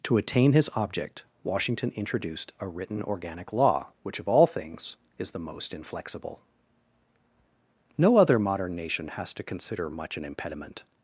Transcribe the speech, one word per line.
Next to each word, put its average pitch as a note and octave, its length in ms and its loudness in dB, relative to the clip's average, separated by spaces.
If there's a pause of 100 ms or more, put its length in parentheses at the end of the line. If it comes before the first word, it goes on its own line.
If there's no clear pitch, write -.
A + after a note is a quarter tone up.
To A#2 140 2
attain B2+ 360 4
his D3 220 4
object, - 500 -4 (180)
Washington G2 520 -2
introduced F#2 640 -6
a G2 80 -6
written F#2+ 360 -8
organic F2 500 -8
law, G#2+ 360 2 (120)
which - 180 -8
of - 80 -6
all C3+ 180 8
things - 500 -8 (220)
is F#2 140 -4
the F#2 80 -8
most D#2+ 340 -8
inflexible. - 680 -10 (1600)
No G#3 180 6
other D3 240 8
modern F#2+ 360 0
nation E2 340 -6
has - 240 -6
to - 100 -8
consider F2+ 460 -6
much D#2+ 260 -8
an D#2+ 80 -8
impediment. D2 600 -10 (200)